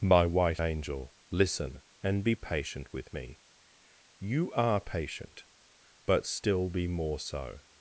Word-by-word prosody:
My 90 -3 +9
white 85 -1 +3
angel, 75 -5 -3 0.2
listen 95 +1 +1 0.2
and 100 +1 +1
be 115 +1 +4
patient 75 -9 -5
with 65 - -8
me! 60 -1 -9 0.8
You 140 - 0
ARE 115 -3 +4
patient 85 -6 -7 0.6
but - - +4
still 90 -3 +1
be 90 -1 -1
more 80 -4 -2
so! - - -7
90 Hz, 130 wpm, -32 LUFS, 80-100 Hz, 0.8 s, My